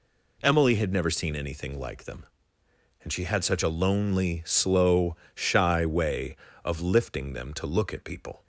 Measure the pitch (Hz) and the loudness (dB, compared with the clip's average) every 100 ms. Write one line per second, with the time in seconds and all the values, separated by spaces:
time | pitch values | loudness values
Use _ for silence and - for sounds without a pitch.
0 | _ _ _ _ 139 151 131 104 101 92 | _ _ _ _ 2 4 4 4 2 0
1 | 82 - 80 73 71 69 69 69 64 - | 0 -2 -4 -4 -6 -8 -8 -8 -8 -10
2 | - 60 - _ _ _ _ _ _ _ | -12 -14 -16 _ _ _ _ _ _ _
3 | - - 87 104 - 92 82 80 95 101 | -10 -6 -2 -2 0 0 0 2 2 2
4 | 104 95 92 85 - - 95 92 90 90 | 2 2 0 -2 -2 0 4 4 6 4
5 | 87 - - - - 107 87 85 82 80 | 2 -4 -16 -6 0 2 4 2 2 0
6 | 78 65 65 - - - - 82 87 110 | 0 -2 -6 -12 -20 -10 -6 -4 2 2
7 | - 69 67 62 64 76 - 98 90 - | 2 -8 -8 -8 -8 -8 -2 -2 -2 -8
8 | - - - - | -10 -12 -12 -14